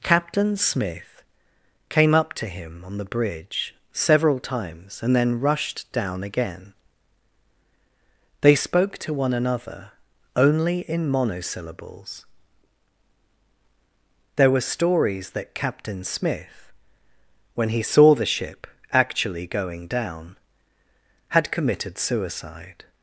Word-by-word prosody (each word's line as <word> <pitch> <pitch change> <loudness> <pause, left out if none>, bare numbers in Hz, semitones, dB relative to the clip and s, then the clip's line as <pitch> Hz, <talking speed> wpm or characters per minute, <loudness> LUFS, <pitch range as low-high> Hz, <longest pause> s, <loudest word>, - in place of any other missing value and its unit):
Captain 190 +4 +2
Smith 95 - -1 0.7
came 155 0 +5
up 160 0 +3
to 115 - -6
him 85 -2 -12
on 95 +2 -9
the 100 - -5
bridge 100 -5 -4 0.2
several 155 -3 +4
times 95 -8 -8
and 125 +2 +3
then 120 -1 +2
rushed 150 +3 -1
down 95 0 -3
again. 100 -2 -5 1.7
They 145 0 +9
spoke 180 +7 +1
to 155 - -5
one 135 -3 -1
another 125 0 -4 0.5
only 160 +6 +3
in 165 -2 -2
monosyllables. 90 -10 -5 2.1
There 135 -2 +7
were 130 0 +3
stories 125 - 0
that - - -8
Captain 95 -4 -6
Smith, - - -5 0.8
when 115 -2 -1
he 115 0 -1
saw 150 +5 +8
the - - -2
ship - - -3 0.3
actually 90 -1 +1
going 85 -3 -6
down, 90 -8 -5 0.9
had - - +3
committed - - -2
suicide. - - -5
120 Hz, 105 wpm, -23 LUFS, 95-150 Hz, 2.1 s, They